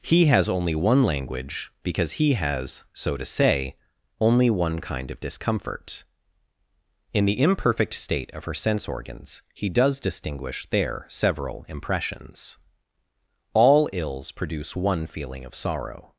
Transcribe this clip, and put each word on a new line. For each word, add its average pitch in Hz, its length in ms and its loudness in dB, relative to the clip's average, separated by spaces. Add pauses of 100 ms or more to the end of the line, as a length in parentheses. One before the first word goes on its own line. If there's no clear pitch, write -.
He 170 240 4
has 110 240 6
only 90 260 0
one 113 280 4
language 67 680 -2 (120)
because 85 300 -2
he 151 200 2
has, 71 580 -2
so - 260 -4
to 65 80 -6
say, 71 500 2 (440)
only 120 300 4
one 85 300 2
kind 65 320 -6
of 73 80 -10
discomfort. - 840 -4 (1080)
In 101 120 4
the 101 160 2
imperfect 127 540 2
state - 380 -2
of - 140 -10
her 80 80 -6
sense 107 340 0
organs 60 540 -6 (120)
he 104 140 -4
does 127 320 2
distinguish - 720 -4
their 73 380 -2
several 71 600 -2
impressions; - 880 -6 (960)
all 139 400 6
ills 69 400 -4
produce 78 420 -4
one 90 320 0
feeling 65 380 -8
of 64 100 -8
sorrow. 57 540 -4 (100)